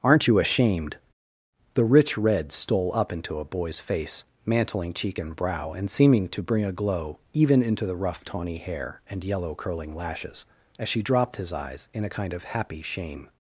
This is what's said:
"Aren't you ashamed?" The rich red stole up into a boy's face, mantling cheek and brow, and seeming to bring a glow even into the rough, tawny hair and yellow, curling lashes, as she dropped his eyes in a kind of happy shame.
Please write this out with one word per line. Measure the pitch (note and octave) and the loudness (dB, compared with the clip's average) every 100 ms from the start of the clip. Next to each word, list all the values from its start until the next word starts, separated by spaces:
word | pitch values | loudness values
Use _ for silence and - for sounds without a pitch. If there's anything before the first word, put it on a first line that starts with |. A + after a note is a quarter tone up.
"Aren't | B2 D3+ - | 8 6 8
you | G#2 | 6
ashamed?" | E2 - A#2+ F2+ D2+ - _ _ _ _ _ _ _ | 4 4 2 2 -4 -10 _ _ _ _ _ _ _
The | - | 0
rich | A2+ C#3+ D3 - | 6 6 6 0
red | G#2+ G2 D2+ | 2 2 0
stole | - - G#2 F2+ | -6 0 0 0
up | A2 G#2 | -2 -2
into | E2+ - D#2 | -6 -6 -8
a | |
boy's | D2+ F#2 E2+ - | -6 -4 -4 -6
face, | - F2+ D#2 - - _ | -4 -4 -4 -6 -8 _
mantling | - A#2 A2+ G2+ F2 | -2 0 0 -4 -4
cheek | E2+ G2+ - | -4 -4 -4
and | D#2+ D#2+ | -8 -4
brow, | F2+ F2+ D#2 | -4 -4 -6
and | F#2 G2 | -4 0
seeming | - C#3+ A#2 F#2 | 6 6 6 2
to | - | -4
bring | F2+ A2 | 0 0
a | G2+ | 0
glow | F2+ G2+ F2+ D#2 D2+ _ | -2 -2 -2 -4 -10 _
even | D3+ D3 C3+ | 2 6 6
into | A#2 G#2+ G2+ | 4 0 -2
the | F2+ | -2
rough, | F#2 F2 | -4 -4
tawny | - F2+ F2 E2 | -8 -6 -6 -6
hair | - D#2+ B1+ - - | -6 -6 -8 -12 -10
and | G2 | -8
yellow, | F#2 G2 F2 | -4 -4 -4
curling | D2+ G2 E2+ D#2 | -6 -6 -6 -8
lashes, | D#2+ E2+ D#2 - - - _ _ - | -8 -8 -8 -8 -10 -12 _ _ -10
as | A2+ | -4
she | A2+ | -4
dropped | G#2 B2+ B2 - | 2 2 2 -4
his | F2 | -6
eyes | D#2+ C#2 C2+ - | -6 -8 -10 -10
in | G#2+ | -6
a | G#2 | -6
kind | - F#2+ | -4 -6
of | E2+ | -6
happy | - - - D#2+ | -6 -6 -6 -8
shame. | - - E2 C#2+ C2 _ | -8 -8 -8 -10 -16 _